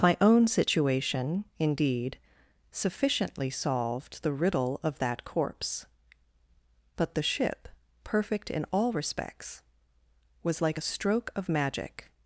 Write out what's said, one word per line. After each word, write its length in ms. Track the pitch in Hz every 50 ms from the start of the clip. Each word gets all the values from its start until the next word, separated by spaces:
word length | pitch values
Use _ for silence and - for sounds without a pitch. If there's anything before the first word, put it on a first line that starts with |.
My 160 | 180 175 165 -
own 280 | 190 208 226 240 233
situation, 960 | 226 - 202 - - - 165 147 135 131 131 139 - - 131 127 143 165 196 208 - _ _
indeed, 580 | 160 151 147 139 151 139 127 120 120 135 - - _ _ _ _ - _ _ _ _ _
sufficiently 800 | - - - 190 - - - 277 - - 196 - - - 135 131
solved 720 | 127 - - 151 131 123 117 117 120 131 - - - - -
the 80 | 156
riddle 480 | 139 139 165 190 - 139 127 127 135 -
of 160 | - 156 139
that 280 | - 135 120 120 - -
corpse. 600 | - - 170 147 - - _ - - - - - _ _ _ _ _ - _ _ _ _ _ _ _ _ _ _ _ _ _ _ _ _
But 180 | - 170 - -
the 80 | 156
ship, 480 | 151 - - - 254 - - - _ - - _ _ _ _ _ _
perfect 460 | - - 214 208 - 185 165 - -
in 160 | - 156 151 -
all 220 | - 196 226 247 226
respects, 680 | 151 - - - - - - - _ - - - - _ _ _ _ _ _ _ _ _ _ _ _ _ _ _ _
was 200 | - 170 160 -
like 180 | 170 156 160
a 60 | - -
stroke 480 | - - - - 202 208 240 - - -
of 140 | - 185 -
magic. 600 | 160 151 143 135 - - - - _ - - - _ _ _